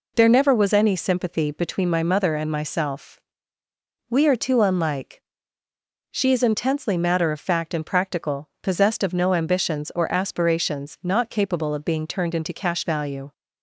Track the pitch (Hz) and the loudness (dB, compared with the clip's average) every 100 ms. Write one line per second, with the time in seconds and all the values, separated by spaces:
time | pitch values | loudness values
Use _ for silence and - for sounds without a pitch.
0 | _ - 226 240 277 240 202 208 214 185 | _ 2 6 6 4 4 4 4 2 0
1 | - 180 175 - 151 - 175 - 180 165 | -2 -2 -2 -2 -2 -2 -4 0 0 0
2 | 165 190 185 151 156 151 151 - 151 139 | 2 2 0 -2 -2 -4 -4 -4 -4 -6
3 | - - _ _ _ _ _ _ _ _ | -12 -20 _ _ _ _ _ _ _ _
4 | _ 247 311 247 - 254 202 185 160 139 | _ 2 2 2 2 2 2 2 0 -4
5 | - - _ _ _ _ _ _ _ _ | -8 -20 _ _ _ _ _ _ _ _
6 | _ - 262 254 233 214 262 285 - 175 | _ -2 2 2 2 2 0 -2 -2 0
7 | 175 180 165 151 - 170 165 165 156 180 | 0 2 0 -2 -2 -2 -2 -6 -2 -2
8 | 190 175 - 139 151 _ - 180 202 - | -2 -4 -4 -6 -8 _ -4 2 2 2
9 | 180 175 185 175 160 180 - 151 151 - | -2 0 2 2 0 0 0 -4 -4 -4
10 | 170 180 196 - 170 165 - 147 139 - | -2 -2 -2 0 0 2 -2 -4 -6 -6
11 | 175 202 240 - 202 165 151 147 147 160 | -2 -2 0 -2 0 0 -2 -2 -2 -2
12 | 156 - 170 165 156 - 185 170 - 156 | -2 -2 -2 -2 -4 -4 -4 -4 -4 -2
13 | 147 139 139 _ _ _ | -4 -6 -10 _ _ _